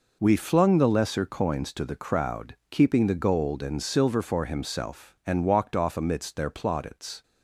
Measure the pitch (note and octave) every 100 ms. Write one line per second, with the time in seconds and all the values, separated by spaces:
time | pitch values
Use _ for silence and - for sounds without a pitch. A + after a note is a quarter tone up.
0 | _ _ G#2+ G#2 - D#3+ F#3+ F3+ B2+ G#2+
1 | A2 - F#2+ - F2+ C#2+ C#2+ - C#2+ C#2+
2 | - F2+ C2 A1+ A1+ - _ - C#3+ C3
3 | G#2 F2+ G2 F2 D2 C#2+ C#2 D2 - C#3+
4 | C3+ A2+ - F2 D#2 D2+ C2+ - A1 -
5 | - _ - F2+ F2 G#2 - G2 E2+ -
6 | E2 D#2+ - - D2 - G#2 D#2 C#2 -
7 | - - _ _